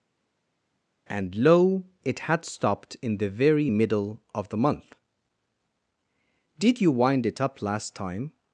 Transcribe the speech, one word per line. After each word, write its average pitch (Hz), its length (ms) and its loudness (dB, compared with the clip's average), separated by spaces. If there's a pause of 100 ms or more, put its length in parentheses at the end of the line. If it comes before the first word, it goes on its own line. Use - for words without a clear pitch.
(1080)
And 98 280 -6
lo! 175 480 4 (180)
it 127 160 -4
had 165 240 -2
stopped - 580 -4
in 107 160 -4
the 101 120 -2
very 143 420 2
middle 107 540 0 (120)
of 101 140 -6
the 107 80 -6
month. 120 400 -2 (1600)
"Did 240 220 2
you 175 100 4
wind 123 360 2
it 101 160 -2
up - 180 -4
last 104 340 -6
time?" 101 380 -8 (200)